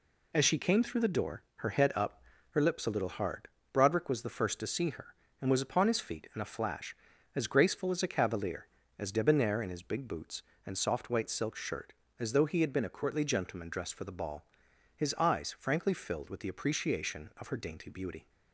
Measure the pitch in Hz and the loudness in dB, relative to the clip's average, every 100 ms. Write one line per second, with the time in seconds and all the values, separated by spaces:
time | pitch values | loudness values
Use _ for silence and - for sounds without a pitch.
0 | _ _ _ 160 139 147 - 202 240 240 | _ _ _ 2 4 2 4 2 2 0
1 | 220 139 82 - _ - 113 - 139 - | 2 2 -2 -6 _ -4 -2 4 4 4
2 | 104 - - - _ 151 156 - - 101 | -2 -4 -20 -20 _ 2 2 2 -2 0
3 | 92 - 95 - - _ _ 135 139 170 | -2 -2 -2 -2 -12 _ _ 6 6 6
4 | - 117 117 - 110 - 110 - 170 - | -2 -4 -4 -2 -2 0 -4 -2 -2 -4
5 | - _ _ _ 131 131 135 180 208 233 | -18 _ _ _ 2 2 2 2 2 2
6 | - 80 - 110 104 - 107 78 - - | -4 -10 -8 -8 -6 -2 -2 -2 -10 -16
7 | - _ _ 139 113 135 185 - 185 180 | -20 _ _ -6 2 4 4 2 -4 -2
8 | 180 - 117 107 98 76 - _ _ - | -2 2 2 2 -2 -6 -12 _ _ -8
9 | 98 104 113 151 110 107 98 90 - 113 | -2 2 4 4 4 0 -4 -8 -4 -4
10 | 127 82 80 - _ _ - 95 - 120 | -4 -8 -8 -14 _ _ -8 -2 0 -2
11 | - 120 113 - 110 - - - - _ | 0 -2 0 -2 -4 -4 -6 -6 -8 _
12 | _ _ 113 131 151 175 156 135 98 - | _ _ 2 4 4 2 2 0 -2 -2
13 | 143 139 151 107 90 90 85 90 87 - | -4 -2 0 0 -2 -8 -6 -6 -6 -8
14 | 95 90 80 73 _ _ _ _ _ _ | -10 -6 -6 -6 _ _ _ _ _ _
15 | 143 - 165 95 - - - 156 196 185 | -4 2 2 2 -4 -8 -2 0 0 -4
16 | - 80 71 98 98 - 143 151 160 92 | -4 -6 -6 -6 -6 -4 -4 -2 -2 -2
17 | - 80 76 - - 120 90 82 - 95 | -4 -8 -14 -12 -8 -6 -6 -10 -12 -8
18 | 92 - _ _ _ | -8 -8 _ _ _